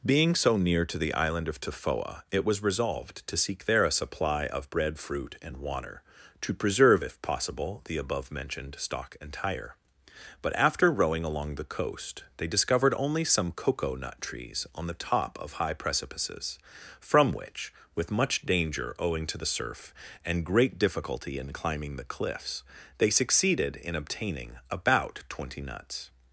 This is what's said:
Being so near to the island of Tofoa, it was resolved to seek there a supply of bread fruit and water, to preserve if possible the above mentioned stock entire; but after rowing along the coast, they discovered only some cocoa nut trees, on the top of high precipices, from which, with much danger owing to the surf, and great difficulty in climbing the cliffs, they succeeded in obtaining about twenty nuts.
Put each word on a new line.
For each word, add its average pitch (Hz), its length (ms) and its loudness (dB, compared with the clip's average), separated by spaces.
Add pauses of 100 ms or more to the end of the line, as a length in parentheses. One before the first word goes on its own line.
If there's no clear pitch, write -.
Being 151 300 4
so 117 240 4
near 87 260 4
to 82 140 -4
the 80 160 0
island 80 340 0
of 78 140 -6
Tofoa, - 680 -4
it 95 120 2
was 101 200 2
resolved 98 640 -2
to 95 100 -4
seek - 280 -2
there 107 200 6
a 78 60 2
supply 73 560 0
of 67 240 -6
bread 78 260 0
fruit 71 460 -6
and 73 140 -10
water, 67 440 -6 (400)
to 98 140 -2
preserve 104 500 6
if - 180 -8
possible 73 680 -4
the 80 100 -4
above 69 340 -4
mentioned 69 480 -8
stock - 420 -8
entire; 73 540 -6 (680)
but - 140 -2
after 156 380 4
rowing 82 320 2
along 76 320 -2
the 73 100 -6
coast, - 560 -6 (140)
they 82 100 -4
discovered 123 480 4
only 151 300 0
some 87 260 2
cocoa 71 460 0
nut 64 240 -10
trees, 60 520 -8
on 82 140 -6
the 85 80 -4
top - 420 0
of - 180 -10
high 78 200 -2
precipices, - 840 -6 (400)
from 147 320 6
which, - 400 -10 (240)
with 82 160 -2
much 123 300 2
danger 78 580 0
owing 82 260 0
to - 100 -6
the - 140 -4
surf, - 420 -6 (320)
and 85 220 0
great 104 320 4
difficulty 71 640 0
in 69 120 -8
climbing 76 440 -4
the 65 80 -8
cliffs, - 580 -6 (360)
they 110 120 4
succeeded 120 640 2
in 82 220 -6
obtaining 71 640 -6 (120)
about 98 580 2
twenty 69 320 -8
nuts. - 500 -10 (220)